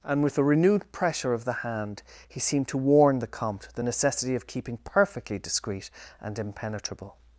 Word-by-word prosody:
And 145 0 +1
with 145 0 0
a 140 - +5
renewed 185 +8 +4
pressure 160 -8 -1
of 115 0 -4
the 125 - -1
hand, 105 -4 -6 0.3
he - - -13
seemed 140 -3 +1
to - - -3
warn 140 0 +6
the 115 - -4
comte 105 -4 -6
the 120 - -5
necessity 125 +1 +1
of 120 - -5
keeping 125 -2 -8
perfectly 200 - +1
discreet 95 -1 -3 0.3
and 105 0 -9
impenetrable. 105 0 -8
125 Hz, 180 wpm, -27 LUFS, 110-145 Hz, 0.3 s, warn